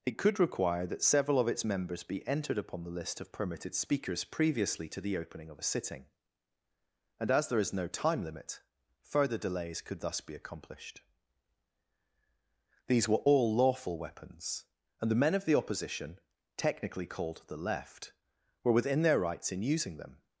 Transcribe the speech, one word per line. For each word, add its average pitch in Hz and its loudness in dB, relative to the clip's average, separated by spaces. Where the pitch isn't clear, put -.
It 117 -2
could 208 2
require 90 2
that 87 -4
several 143 4
of 117 4
its 113 -2
members 92 -2
be - -4
entered 135 -2
upon 92 -6
the 85 -8
list 87 -6
of - -12
permitted 87 -4
speakers - -2
previously 123 0
to - -8
the 95 -2
opening 82 -8
of 76 -14
a - -8
sitting; 67 -6
and 110 0
as 143 2
there 117 2
is 101 0
no 92 -2
time 151 0
limit, 78 -10
further 135 0
delays 90 -4
could 95 -8
thus 85 -4
be - -12
accomplished. - -14
These 117 4
were 107 4
all 127 6
lawful 127 4
weapons, - -10
and 113 0
the 113 4
men 156 2
of 190 -2
the 156 4
Opposition 87 -2
(technically 101 -2
called 82 -6
the 78 -8
Left) 80 -6
were 123 4
within 131 4
their 156 6
rights 85 -2
in 92 -2
using 127 -2
them. 73 -14